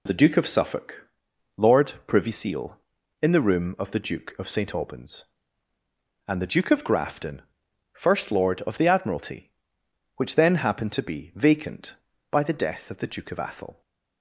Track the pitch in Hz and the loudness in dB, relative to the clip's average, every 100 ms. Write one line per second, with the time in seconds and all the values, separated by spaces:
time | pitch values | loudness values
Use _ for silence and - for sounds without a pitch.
0 | - 87 156 170 - - 87 - - - | -6 4 4 4 2 0 0 -6 -10 -20
1 | _ _ _ _ _ - 110 131 143 - | _ _ _ _ _ 2 6 6 4 -6
2 | - 104 117 - 104 73 60 - _ _ | 2 2 2 -2 -2 -4 -8 -14 _ _
3 | _ _ 156 175 107 87 87 98 98 110 | _ _ 2 4 4 2 0 -6 -4 -4
4 | - 85 - - 95 - 101 87 73 62 | -4 -6 -8 -10 -4 -4 -2 -4 -8 -10
5 | 60 - - _ _ _ _ _ _ _ | -12 -12 -14 _ _ _ _ _ _ _
6 | _ _ - 92 90 - - - - 95 | _ _ -6 -4 0 -2 2 0 2 0
7 | 71 - 78 69 _ _ _ _ _ - | -2 -8 -10 -10 _ _ _ _ _ -2
8 | 170 196 - 98 92 92 - - 165 185 | 2 2 2 2 2 0 -6 0 2 2
9 | 110 76 - - _ _ _ _ _ _ | 0 -6 -6 -12 _ _ _ _ _ _
10 | _ - 123 - 165 175 120 101 107 - | _ -4 0 4 4 4 0 -2 -2 -4
11 | - 76 80 98 147 151 - - - - | -4 -10 -10 2 4 4 -2 -10 -12 -12
12 | _ _ _ 147 147 151 80 - - 98 | _ _ _ -2 0 -2 -4 -4 -14 -10
13 | - - - 85 - - - - _ _ | -8 -8 -10 -10 -10 -10 -16 -18 _ _
14 | _ _ | _ _